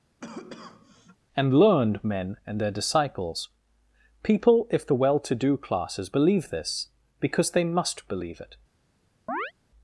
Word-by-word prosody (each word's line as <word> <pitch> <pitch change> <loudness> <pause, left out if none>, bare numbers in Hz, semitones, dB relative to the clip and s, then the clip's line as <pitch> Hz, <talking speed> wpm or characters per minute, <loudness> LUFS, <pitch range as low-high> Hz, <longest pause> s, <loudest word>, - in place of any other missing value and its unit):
And 135 -1 +2
learned 125 - +5
men 100 0 -5
and 105 +1 -7
their 105 -1 -1
disciples 105 - -1 0.7
people 230 +1 +4
if 160 -2 -1
the 145 - +2
well 135 +3 +3
to 135 - -3
do 135 +3 +1
classes 95 -6 -5
believe 160 - +2
this - - -4 0.3
because 170 -1 0
they 175 -1 +2
must 170 0 -2
believe 85 -4 -8
it. - - -18
140 Hz, 120 wpm, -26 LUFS, 105-175 Hz, 0.7 s, learned